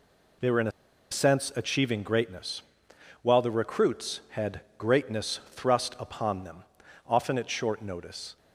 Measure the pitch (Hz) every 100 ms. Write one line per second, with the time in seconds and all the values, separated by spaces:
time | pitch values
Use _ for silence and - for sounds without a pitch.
0 | _ _ _ _ 127 117 113 - _ _
1 | _ - 143 135 - 123 - - 131 110
2 | 98 113 117 90 - - - _ _ -
3 | - - 120 123 120 113 107 - 202 110
4 | - - - - 104 98 - _ 110 135
5 | 127 110 - - - - 127 123 - -
6 | - - 110 95 92 85 - _ - -
7 | - 117 - 131 110 - 117 104 104 90
8 | 87 - - - _